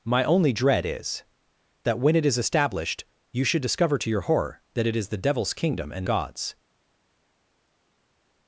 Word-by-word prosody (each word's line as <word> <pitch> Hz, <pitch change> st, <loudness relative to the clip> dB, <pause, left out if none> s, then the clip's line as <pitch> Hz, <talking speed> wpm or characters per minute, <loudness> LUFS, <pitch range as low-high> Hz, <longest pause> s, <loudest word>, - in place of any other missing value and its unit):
My 125 Hz, +2 st, +3 dB
only 165 Hz, -3 st, +4 dB
dread 130 Hz, +4 st, +3 dB
is, -, -, -4 dB, 0.6 s
that 115 Hz, 0 st, 0 dB
when 150 Hz, +5 st, +4 dB
it 160 Hz, -2 st, +3 dB
is 130 Hz, -4 st, +3 dB
established, 130 Hz, -, 0 dB, 0.3 s
you 130 Hz, -, -1 dB
should 165 Hz, +3 st, +2 dB
discover 145 Hz, +3 st, +2 dB
to -, -, -3 dB
your 105 Hz, -3 st, 0 dB
horror -, -, 0 dB
that 115 Hz, 0 st, 0 dB
it 115 Hz, -, 0 dB
is 105 Hz, -4 st, -2 dB
the 105 Hz, -, -4 dB
devil's 140 Hz, +6 st, 0 dB
kingdom 140 Hz, -, -3 dB
and 95 Hz, +2 st, -6 dB
God's. -, -, -2 dB
125 Hz, 165 wpm, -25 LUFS, 115-145 Hz, 0.6 s, only